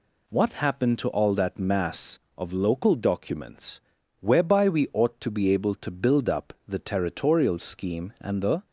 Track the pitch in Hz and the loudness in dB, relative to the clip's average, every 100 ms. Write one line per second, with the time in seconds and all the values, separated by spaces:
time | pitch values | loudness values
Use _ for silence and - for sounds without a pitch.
0 | _ _ _ 113 226 - 147 135 123 117 | _ _ _ -2 0 0 -2 0 0 0
1 | 123 - 104 101 92 - 95 98 85 - | 0 2 2 2 0 -2 0 2 0 -4
2 | - - _ - 87 92 101 131 226 139 | -10 -12 _ -10 -6 0 0 2 2 2
3 | 104 87 - 80 60 - - - _ _ | 0 0 -4 -8 -8 -10 -12 -12 _ _
4 | _ _ 98 143 170 202 202 156 135 104 | _ _ 2 2 4 4 4 2 0 0
5 | 117 _ 117 104 95 95 104 101 - 92 | 0 _ -6 0 2 2 0 -4 -8 -2
6 | 120 143 104 76 - - - 98 - 98 | 0 2 0 -2 -6 -20 -8 -8 -4 -4
7 | 87 - 143 165 123 87 - - 92 85 | -4 -2 0 2 0 -2 -6 -6 -6 -6
8 | 92 - - 101 98 165 _ | -8 -10 -6 -2 0 -2 _